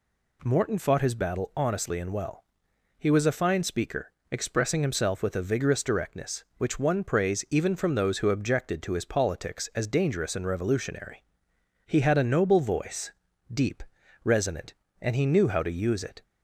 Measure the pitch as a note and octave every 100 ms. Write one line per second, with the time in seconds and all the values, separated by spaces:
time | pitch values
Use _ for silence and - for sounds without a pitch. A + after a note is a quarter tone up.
0 | _ _ _ _ B2 C3+ - G#3 - C#3
1 | C3+ A2+ F2+ F2+ F#2+ - C3 G2+ - F2
2 | F2+ G2+ F#2 - _ _ _ _ _ _
3 | D3+ D3+ D3+ - F3 F#3+ F3+ - A2 C#2+
4 | - _ _ B2 - - C3 D#3+ C#3+ -
5 | G#2 G2 G#2 G2 F#2 A2+ C#3 C3+ - G2+
6 | D#2+ F#2+ - - _ _ B2 - C#3+ F#3
7 | F#3+ A2+ F#2+ G2+ - D3 F3+ F#3 F3+ B2
8 | F#2+ F#2+ G#2 G2+ G#2+ B2+ - E2 - F2
9 | - C#3+ A#2+ F2+ - - - - G#2+ D3
10 | F#3 F2+ D#2 - F#2 F#2 F#2 C3+ - -
11 | - - _ _ _ _ _ _ _ D#3+
12 | C#3 C#3+ A#2+ C#3+ F#3+ F#3+ A#2+ E2 - -
13 | - _ _ _ _ A#2+ B2+ - - _
14 | _ _ - A2+ G2+ D#2 - _ _ _
15 | - A#2 C#3 F3 E3 G2 E2+ E2+ A2+ G#2
16 | D#2+ - _ _